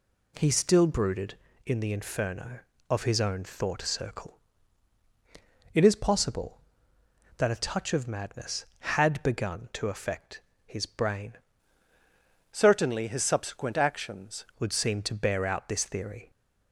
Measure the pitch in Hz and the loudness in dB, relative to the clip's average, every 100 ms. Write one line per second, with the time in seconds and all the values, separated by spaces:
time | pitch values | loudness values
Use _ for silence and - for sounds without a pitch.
0 | _ _ _ - 151 - - 175 170 123 | _ _ _ 0 2 2 6 6 6 4
1 | 98 92 101 - _ _ - 120 110 101 | 0 0 -6 -10 _ _ -4 -2 0 -2
2 | - - 98 92 120 120 _ _ _ 123 | -4 -4 -4 -4 -10 -14 _ _ _ 0
3 | 120 113 104 95 95 - 98 87 - - | 2 2 0 -2 -8 -4 -4 -4 -6 -6
4 | - - - _ _ _ _ _ _ _ | -8 -10 -14 _ _ _ _ _ _ _
5 | _ _ _ - _ _ - 165 196 202 | _ _ _ -20 _ _ -2 6 6 6
6 | - 202 - - - - _ _ _ _ | 2 2 0 -4 -8 -12 _ _ _ _
7 | _ _ _ - 120 113 - 190 - 160 | _ _ _ -2 -2 0 -2 -4 -2 -2
8 | 123 101 101 - - - - _ - - | -2 -6 -8 -12 -8 -10 -10 _ -2 4
9 | 151 143 135 117 104 85 117 - 107 92 | 4 4 -2 -2 -4 -6 -10 -6 -6 -4
10 | - 95 _ - _ _ _ 110 - - | -6 -8 _ -20 _ _ _ -8 -8 -2
11 | 107 101 107 117 _ _ _ _ _ _ | -2 -2 -10 -16 _ _ _ _ _ _
12 | _ _ _ _ _ - 208 202 143 113 | _ _ _ _ _ 6 6 8 2 0
13 | 113 123 - 151 - - 127 113 147 - | -2 -2 0 0 -2 -6 -4 2 0 0
14 | - 98 101 - - _ 110 - 120 104 | -12 -12 -14 -16 -16 _ -4 -2 -2 -2
15 | 101 107 107 98 95 95 - 101 - 98 | -4 -2 0 0 -2 -4 -4 -6 -4 -6
16 | 104 107 - _ _ _ _ | -8 -12 -18 _ _ _ _